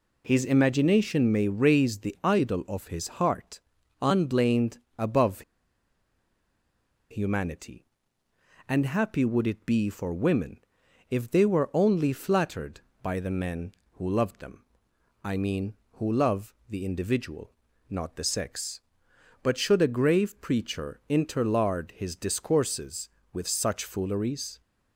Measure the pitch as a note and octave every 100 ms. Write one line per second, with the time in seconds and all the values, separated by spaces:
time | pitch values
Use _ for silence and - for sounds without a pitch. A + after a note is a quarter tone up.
0 | _ _ - C3 C3 C3+ C3+ C3+ D3+ G#3
1 | G#3 D#3 A#2 G#2+ G#2 G2 C#3+ D3 C3 G#2
2 | G#2 - F3 G3+ B2+ A2 - G2 - E2+
3 | - - F3 A2+ _ - _ _ _ _
4 | C3+ F#3 D3 B2 B2 A#2+ A#2 - _ -
5 | A2+ B2+ A#2 G2+ - _ _ _ _ _
6 | _ _ _ _ _ _ _ _ _ _
7 | _ A2+ G2+ G2+ F2+ D2+ - C2 _ _
8 | _ _ _ _ _ _ - C#3 C#3 D#3+
9 | - C#3 B2 A#2+ A2+ G#2 - A2+ G#2 -
10 | F#2 E2+ C#3+ C#3 D2 - _ _ _ _
11 | _ B2+ A#2+ F3 G#3 F3 C#3 D#3 G#3 F#3
12 | C#3+ C3 - F#3+ E3+ - C#2+ - _ _
13 | F#2+ F#2 F#2 F#2 F2+ E2+ F2 _ _ -
14 | F#2 G#2 A2+ - C2 - _ _ _ _
15 | _ _ G2+ G2 G2 F#2+ G2 - _ -
16 | A2 A#2 C#3 G2 G#2+ _ - G2+ F#2+ F2+
17 | F#2 B2+ - D2+ - _ _ _ _ F#2
18 | E2 - F2 G#2+ D#2+ - - - _ _
19 | _ _ _ _ C3 B2+ - G3+ D3+ A#2+
20 | C#3 F3 G3+ - - C#3 - - D2 -
21 | _ D3 D#3 C#3 A2+ A2+ G#2+ F2+ E2 -
22 | F#2+ F2 G2 - - D#3+ B2+ - C#2 -
23 | - _ _ F#2 F2 - A2+ G2+ - G2+
24 | F#2+ G2+ A2+ C#3+ - - _ _ _